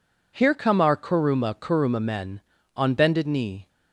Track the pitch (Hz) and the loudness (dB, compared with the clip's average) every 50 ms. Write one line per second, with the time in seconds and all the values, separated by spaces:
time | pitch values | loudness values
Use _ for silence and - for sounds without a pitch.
0 | _ _ _ _ _ _ _ - 240 277 302 - - 226 208 190 165 151 147 - | _ _ _ _ _ _ _ 2 2 2 2 2 0 0 2 4 4 4 2 0
1 | - - 180 170 151 147 139 131 120 110 107 _ - - 170 160 147 127 120 113 | -2 -2 0 0 2 2 0 0 -2 -2 -6 _ -4 -2 0 0 0 0 -2 -2
2 | 110 110 110 101 95 95 98 104 _ _ _ _ _ _ _ - 135 131 127 117 | -2 -4 -4 -6 -6 -8 -12 -14 _ _ _ _ _ _ _ -2 -2 0 2 2
3 | 151 160 160 160 147 147 147 135 120 104 95 98 98 _ _ _ _ _ | 2 2 2 -2 -2 -2 -4 -4 -4 -6 -8 -12 -16 _ _ _ _ _